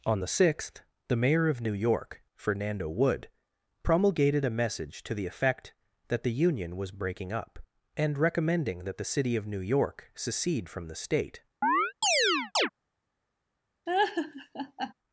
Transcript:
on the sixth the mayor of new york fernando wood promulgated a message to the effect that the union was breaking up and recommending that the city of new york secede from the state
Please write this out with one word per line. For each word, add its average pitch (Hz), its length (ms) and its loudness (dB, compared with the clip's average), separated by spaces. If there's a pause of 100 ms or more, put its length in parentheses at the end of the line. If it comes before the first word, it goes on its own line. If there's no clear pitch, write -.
on 101 180 0
the 90 80 -2
sixth - 540 0 (280)
the 123 80 2
mayor 156 320 4
of 135 100 -2
new 113 140 0
york 104 500 0 (140)
fernando 101 500 -2
wood 92 400 0 (560)
promulgated 151 640 4
a 113 100 -2
message 107 480 -4
to - 100 -6
the 101 140 -2
effect - 460 -2 (340)
that 120 160 -2
the 123 80 2
union 113 460 0
was 95 140 -4
breaking 95 420 -4
up - 260 -8 (380)
and 147 200 0
recommending 156 680 0
that 95 120 -4
the 101 60 -4
city 127 320 0
of 107 100 0
new 104 140 -4
york 104 560 0
secede 120 540 -4
from 87 180 -8
the 80 80 -10
state - 480 -4 (3750)